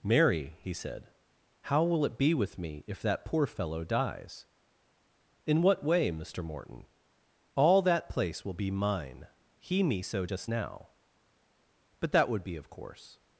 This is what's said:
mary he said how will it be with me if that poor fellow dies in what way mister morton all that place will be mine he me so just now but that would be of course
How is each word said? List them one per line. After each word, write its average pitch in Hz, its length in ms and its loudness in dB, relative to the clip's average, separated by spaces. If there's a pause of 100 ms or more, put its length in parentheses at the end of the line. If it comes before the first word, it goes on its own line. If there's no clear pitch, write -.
mary 98 580 2
he 92 120 -6
said - 400 -8 (500)
how 151 200 2
will 170 220 2
it 117 120 -4
be 147 160 4
with 120 240 0
me 78 300 -6
if - 160 -8
that 104 220 0
poor 156 200 2
fellow 82 380 -4
dies 90 640 -4 (1000)
in 160 160 4
what 190 220 4
way 156 260 2
mister 80 320 -6
morton 67 460 -10 (680)
all 180 280 6
that 175 260 2
place 90 340 -2
will 92 120 -6
be 98 160 0
mine 92 560 -2 (320)
he 196 240 0
me 113 180 2
so 95 260 -2
just 92 280 -4
now 104 400 -6 (1120)
but 160 100 -2
that 160 160 6
would 107 160 0
be 87 140 -6
of 71 120 -12
course - 500 -16 (200)